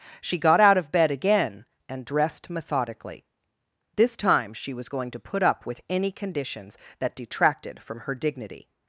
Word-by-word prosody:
She 180 - -1
got 160 +1 +5
out 200 -2 +8
of 165 -5 -2
bed 165 -4 +4
again 140 - 0 0.2
and 130 -1 -9
dressed 150 +5 -1
methodically. 130 -9 -5 0.7
This 230 +2 +4
time 120 - +2
she 135 +4 -7
was 125 0 -7
going 130 -2 -5
to 120 - -11
put 195 -1 -5
up - - +2
with 120 0 -8
any 185 +2 0
conditions 140 - -6 0.2
that - - -3
detracted - - -1
from 115 +1 -11
her 135 +4 -5
dignity. 130 -5 -7
145 Hz, 170 wpm, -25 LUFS, 125-185 Hz, 0.7 s, out